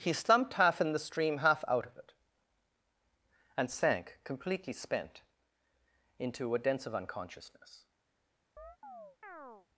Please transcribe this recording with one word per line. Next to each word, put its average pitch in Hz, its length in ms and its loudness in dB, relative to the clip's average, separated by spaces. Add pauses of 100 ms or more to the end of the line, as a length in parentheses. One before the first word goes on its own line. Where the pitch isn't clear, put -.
He 170 120 0
slumped 240 420 4
half 180 260 6
in 156 120 4
the 151 60 0
stream, 156 380 0
half 151 300 4
out 123 180 2
of - 100 -18
it, - 180 -20 (1400)
and 127 140 0
sank, 117 540 0
completely 180 500 -4
spent, - 480 -6 (960)
into 123 380 -2
a 120 40 0
dense 131 280 0
of 110 80 -6
unconsciousness. - 880 -10 (1900)